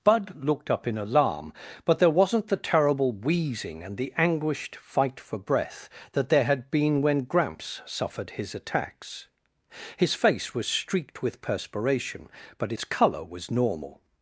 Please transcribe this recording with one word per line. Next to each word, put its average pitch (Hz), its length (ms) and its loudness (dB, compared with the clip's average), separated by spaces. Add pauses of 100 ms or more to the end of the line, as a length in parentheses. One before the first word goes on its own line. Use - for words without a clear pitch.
Bud 196 400 2
looked 143 280 0
up 117 160 0
in 110 100 -2
alarm, 104 560 0 (320)
but 165 140 4
there 175 100 8
wasn't 190 380 2
the 202 100 0
terrible 143 540 2
wheezing 110 720 -2
and 98 140 -8
the 131 200 -6
anguished 156 580 0
fight 135 440 -2
for - 180 -8
breath - 520 -2 (240)
that 135 160 0
there 143 160 6
had 135 260 0
been 151 300 2
when 143 240 2
Gramps 127 600 -2
suffered - 460 -6
his 101 240 -8
attacks. - 720 -6 (680)
His 175 200 2
face - 400 0
was 117 120 -2
streaked - 540 -4
with 123 200 -4
perspiration 113 840 -2 (300)
but 110 160 -4
its 110 160 -6
color 190 360 2
was 87 280 -12
normal. 92 500 -2 (220)